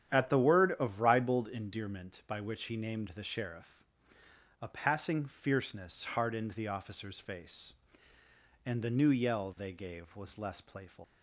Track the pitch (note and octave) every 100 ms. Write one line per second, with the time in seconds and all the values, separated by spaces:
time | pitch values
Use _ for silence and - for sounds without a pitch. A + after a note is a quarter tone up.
0 | _ C3+ B2+ C#3 B2+ F3 F#3 - B2 G2
1 | A#2 B2+ B2 B2 A2+ A#2 G#2 A2 G#2 G2
2 | F2+ - - G#2 G#2 A2 - A2+ A2 A2
3 | G#2 G2 G#2 - F#2+ E2 - - _ _
4 | _ - - - _ _ A2+ - C#3+ D#3
5 | - D#3 C#3+ - C#3 C3+ - G2+ F2+ -
6 | - - A#2 A2 A2 G#2 G#2+ G2 - -
7 | G2+ F#2+ - F#2 D#2+ - - - _ _
8 | - - _ _ _ _ B2+ A#2+ A#2 B2
9 | D3 C3 A#2+ A2+ G2 F#2+ G2 F2 F#2 E2+
10 | E2+ G2+ G2 - G#2 - - G2+ F#2+ -
11 | E2+ _